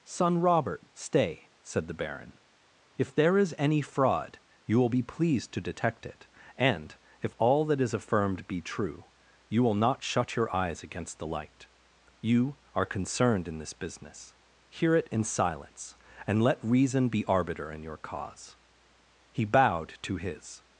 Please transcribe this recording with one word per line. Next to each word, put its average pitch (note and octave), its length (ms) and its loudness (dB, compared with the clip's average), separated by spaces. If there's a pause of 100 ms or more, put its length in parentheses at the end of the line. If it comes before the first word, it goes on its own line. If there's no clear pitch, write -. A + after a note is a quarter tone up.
"Son F3 360 0
Robert, E3 440 2 (120)
stay," - 560 -2 (100)
said - 260 -4
the F2 60 -8
Baron; D2 460 -10 (580)
"if C3 160 -2
there E3+ 240 4
is G3 220 2
any D3 220 2
fraud, A2+ 580 0 (260)
you G#2+ 140 4
will B2 100 4
be B2 140 2
pleased D#3 500 -2
to G2 100 -6
detect F2+ 440 -4
it, - 220 -16 (280)
and, F2 420 -2 (260)
if A2+ 160 -4
all C#3 260 4
that C#3+ 160 0
is A#2 140 0
affirmed G2 500 0
be F2+ 160 -4
true, - 440 -6 (440)
you A#2 140 2
will A2+ 100 4
not A2+ 300 0
shut - 320 -2
your A#2 200 -2
eyes F#2 300 -2
against E2+ 340 -12
the E2 80 -10
light; D#2 420 -10 (520)
you A#2+ 380 0 (160)
are F#2+ 120 2
concerned G2 600 0
in D#2+ 100 -8
this D#2 140 -12
business; - 640 -14 (340)
hear E3 260 0
it E3 180 2
in A2 120 0
silence, - 720 -4 (320)
and G#2+ 140 2
let C3 200 2
reason B2+ 460 2
be G#2+ 160 0
arbiter E2 480 0
in D#2 100 -10
your D#2 160 -12
cause." - 600 -12 (720)
He A2+ 160 -2
bowed G#2 560 2
to F#2+ 160 -4
his E2 440 -10 (180)